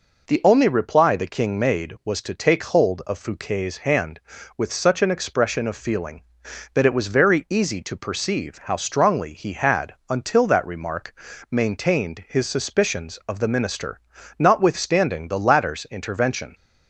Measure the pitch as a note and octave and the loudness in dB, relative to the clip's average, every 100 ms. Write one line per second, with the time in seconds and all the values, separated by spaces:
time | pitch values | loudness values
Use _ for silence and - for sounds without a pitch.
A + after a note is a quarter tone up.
0 | _ _ - D#3 F#3 B3 A#3+ A#2+ - D3+ | _ _ -2 4 6 6 6 2 2 4
1 | E3 G2 F#2+ - A2 G2+ B2+ F2+ E2 D#2 | 4 2 -2 -2 -2 0 0 0 -4 -10
2 | - G2 - - - D#3+ - F3 G#2+ F2+ | -6 -6 -6 -2 2 2 2 2 2 0
3 | - G2 - G#2 - G2+ F#2 - C#3 C#3+ | -8 -8 -8 -10 -6 -4 -4 -6 -2 -2
4 | D#2+ D#2+ _ - - - A2 - F3+ F3+ | -2 -12 _ -20 -20 -6 -6 2 2 2
5 | F#3+ F3+ - C3 A2+ - A#2 G2+ - G#2 | 0 0 -4 0 0 0 -4 -4 -4 -4
6 | E2 D#2 _ _ - - - - C3 B2 | -6 -14 _ _ -20 -18 -4 2 4 2
7 | G#2 A2+ F#3+ E3+ - G3+ F3+ G2+ - F#2 | 0 4 4 2 0 -2 -2 -4 -8 -10
8 | - - - F#3+ - - - F2+ - C#3 | -8 -6 -4 -4 -6 -12 -6 -4 -2 2
9 | F#3 D#3+ D#2+ D2+ G#2 F2 C3+ G2+ D#2 - | 2 2 -6 -8 -10 -2 0 0 -4 -14
10 | _ B2+ - A3+ A#3+ G#2 - E2+ E2 D#2+ | _ -6 2 2 4 2 0 -8 -6 -8
11 | - - - - - A#2+ A2+ G2 F3 E3+ | -10 -20 -20 -20 -4 -2 -2 0 0 0
12 | F2 D#2+ - C3+ B2 C3+ - - - F#2+ | -2 -10 -4 -2 -2 -4 -2 0 0 -4
13 | D#2+ - - G2+ A2+ B2 G#2+ - C#2+ - | -10 -14 -10 -4 -2 0 -2 -6 -10 -12
14 | _ - - - D#3+ G#3+ F#3+ - - E3+ | _ -20 -20 2 4 6 2 0 -2 0
15 | E3 E2+ E2 G2 G#2+ D3 F#2 D#2 - G2+ | 0 -4 -6 -2 4 4 2 -8 -10 -12
16 | F#2+ G2 B2 - C2 - _ _ | -8 -2 -2 -2 -12 -16 _ _